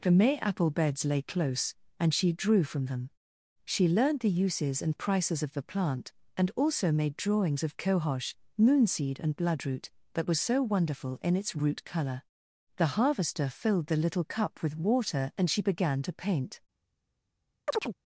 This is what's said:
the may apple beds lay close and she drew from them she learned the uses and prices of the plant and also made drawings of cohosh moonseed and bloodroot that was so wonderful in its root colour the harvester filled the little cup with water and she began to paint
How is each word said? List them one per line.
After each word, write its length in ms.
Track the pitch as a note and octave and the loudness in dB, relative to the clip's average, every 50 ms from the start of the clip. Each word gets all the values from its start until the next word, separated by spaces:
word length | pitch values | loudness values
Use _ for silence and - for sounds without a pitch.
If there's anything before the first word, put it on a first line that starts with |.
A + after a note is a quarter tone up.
the 100 | - F#3 | 4 6
may 280 | F3 F3+ G#3 B3+ D4 C4 | 6 6 6 6 4 0
apple 320 | - G3+ F#3+ - F3 D#3+ | -2 -4 0 2 0 2
beds 340 | D3+ E3+ D#3+ D3 C#3 - - | 2 2 0 0 0 0 -2
lay 160 | C#3+ C#3+ C#3+ | 0 0 0
close 540 | - - - F3+ D#3+ C3+ B2+ B2 - - - - - - _ _ | -2 -2 -2 0 0 0 0 -2 -4 -6 -8 -12 -20 -20 _ _
and 120 | F3 D#3+ | 0 0
she 220 | - - F#3+ F3+ E3 | 2 2 0 0 0
drew 300 | - - G#3 A3 G3+ D#3 | 0 0 2 4 4 2
from 240 | - - C#3+ C3 | 0 -2 -4 -4
them 240 | B2+ C3 B2 B2 C3+ _ _ _ _ _ _ _ _ _ _ _ | -2 -4 -6 -6 -8 _ _ _ _ _ _ _ _ _ _ _
she 220 | - - - F#3 | -8 0 2 2
learned 340 | E3 E3+ G#3 B3+ D4 D#4 B3+ | 4 4 4 2 2 0 0
the 100 | - G#3+ | 0 0
uses 500 | F3 F3 F#3+ F#3+ - - D3+ C#3 C3+ C#3+ | 2 2 0 0 0 -2 -2 -2 -2 -2
and 160 | E3 D#3+ D#3 | -2 -2 -2
prices 460 | - - - G3 F#3+ E3+ - E3 C#3+ D3+ | -2 -2 -2 0 0 0 -2 -2 -4 -4
of 100 | C#3+ - | -4 -4
the 80 | D3 | -8
plant 500 | - - - G3 F#3 D3+ C3 B2+ - - _ - - - _ | -8 -6 -4 -2 -2 -2 -2 -4 -6 -12 _ -20 -20 -12 _
and 140 | - F#3 F3+ - | -2 -2 0 0
also 360 | - C#4 D#4 D4+ - - E3 | 0 0 0 0 0 0 2
made 240 | D3+ D3+ D3+ D3 C#3+ | 2 2 0 -2 -2
drawings 460 | - - G3+ G#3 G#3+ G3+ D#3+ C#3+ C#3 D#3+ | -4 -2 0 0 0 0 0 0 -2 -2
of 140 | D3+ - | -6 -6
cohosh 580 | - - F#3+ F#3+ F3+ D3+ D#3 C3+ C3 - - - - - - _ - | -4 -2 0 0 2 0 0 -2 -4 -6 -8 -12 -14 -20 -12 _ 4
moonseed 600 | G#3+ B3 C#4+ C#4+ A#3+ F#3+ - - C#3+ C3+ C3+ - | 4 6 6 4 4 2 2 -2 -2 -4 -4 -2
and 180 | - D3+ D3+ | -2 -2 -2
bloodroot 540 | - E3+ F3 E3 C3+ - C#3 C3 C3 - - _ - - _ _ | 0 0 -2 -2 -2 -2 -4 -4 -4 -8 -14 _ -20 -20 _ _
that 120 | E3 D#3+ | -4 0
was 140 | E3+ E3 - | 0 0 0
so 220 | - - A#3+ C4+ | 0 0 0 0
wonderful 580 | C4+ G#3+ G#3 F#3 E3+ D3+ C#3+ - - B2+ C3 - | 2 2 2 2 2 0 -2 -4 -4 -6 -6 -4
in 140 | - F3 F3 | 0 0 0
its 180 | F#3 G#3 - - | 0 -2 -4 -4
root 300 | D3+ D3 D3 D3 - _ | 0 0 0 0 -2 _
colour 400 | - - E3+ C#3+ C3+ B2+ C3 _ _ _ _ _ _ _ _ _ _ _ - | -6 -4 -2 -2 -2 -4 -6 _ _ _ _ _ _ _ _ _ _ _ 0
the 180 | E3+ D3 C3+ G3 | 0 0 2 2
harvester 500 | A#3+ C#4+ D4 A3 E3 - - - C#3+ C3+ | 2 2 2 0 -2 -4 -2 -2 -2 -4
filled 380 | - - - A3 G#3 F3+ D3+ | -4 -2 0 0 0 0 0
the 100 | - E3 | 0 0
little 280 | D3+ D#3 E3+ - F3+ E3 | 2 2 0 0 -2 -4
cup 360 | _ - A3 G#3+ D#3+ _ - | _ -2 -2 -2 -2 _ -4
with 160 | - D3+ D3+ | -4 -4 -2
water 560 | D#3+ D#3+ G3 A#3+ C4 G#3+ - - C#3 C3+ - _ - | -2 0 0 0 0 0 -2 -2 -2 -2 -2 _ -2
and 100 | F3+ E3 | -2 0
she 140 | - G#3+ | 0 0
began 400 | F#3+ G3+ F3 - F#3 D3+ C3+ C3+ | 0 -2 0 0 0 0 0 0
to 100 | C3+ - | -2 -6
paint 500 | D#3 - - G3+ F#3 C#3 C3 - - - _ _ _ _ _ _ _ _ _ _ _ _ _ _ _ _ _ _ _ _ _ - C5+ A4 - C4 F#3 _ _ _ | -8 -6 -4 -2 -2 -2 -2 -4 -10 -18 _ _ _ _ _ _ _ _ _ _ _ _ _ _ _ _ _ _ _ _ _ -2 -2 -2 -2 -4 -8 _ _ _